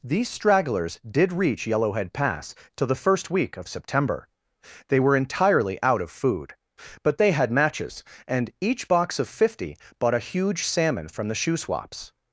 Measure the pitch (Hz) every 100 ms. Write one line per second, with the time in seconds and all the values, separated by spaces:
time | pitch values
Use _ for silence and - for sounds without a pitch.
0 | 120 180 240 - 208 196 156 98 82 -
1 | 113 127 185 180 180 101 110 110 110 104
2 | 95 - 135 78 - - - - 123 127
3 | 190 190 - 180 135 - 87 90 - 135
4 | 139 71 - _ _ _ - - _ 135
5 | 135 135 131 - 190 165 98 95 127 113
6 | 87 - 131 92 69 - _ _ - -
7 | 151 147 208 151 120 123 151 - 80 -
8 | - - - 127 113 _ 202 254 - 175
9 | 175 - - - 220 - 82 71 - _
10 | 120 117 - 180 196 170 - - 160 110
11 | 78 - 107 110 - 165 - 76 - -
12 | - _ _